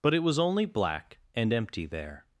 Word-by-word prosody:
But 150 +1 +5
it 165 - +6
was 165 -2 +2
only 185 +5 +4
black 95 - -2 0.2
and 115 -1 +2
empty 110 -7 -2
there. 75 -1 -9
115 Hz, 200 wpm, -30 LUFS, -, 0.2 s, it